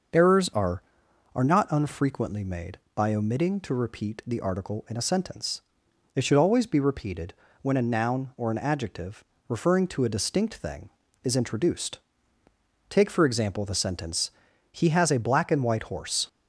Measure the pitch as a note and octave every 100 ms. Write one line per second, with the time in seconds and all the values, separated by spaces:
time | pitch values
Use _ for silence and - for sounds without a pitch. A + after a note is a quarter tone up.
0 | _ D#3+ F3+ F#3+ F#3 G#2+ F#2 F2+ _ _
1 | _ _ _ B2+ B2+ F3 - D3+ D3 -
2 | C#3 - A2 G#2 F#2+ F2 F2 - _ -
3 | G#2+ G#2+ G#2+ B2+ F3 G3 - B2+ A#2 -
4 | G#2 A2+ - A#2 G2 F#2 - G#2+ - A#2+
5 | - F#3 F3+ - - - _ _ _ _
6 | _ - B2 C#3+ E3+ B3 A3 D3 C#3 C3+
7 | G#2 E2 F2 - _ _ C3+ C3+ A#2+ A#2
8 | A#2 B2+ C3+ - A#2 A2 C#3 D3 A2 -
9 | F2+ - _ _ _ A#2 E3+ F#3 F3+ -
10 | A#2+ G#2+ - F#3 A3 - - D2 F2+ _
11 | _ _ B2+ B2+ A#2 G#2+ E3 - - -
12 | _ _ _ _ _ _ _ _ _ F#3+
13 | G#3 - D3+ A#2+ G#2 G2+ G2+ F#2 G2 F2
14 | E2 E2+ - _ _ _ _ - E3 E3
15 | E3 C3+ A2 C#3 E3+ D3+ A#2+ A2 - F#2
16 | F2+ - - _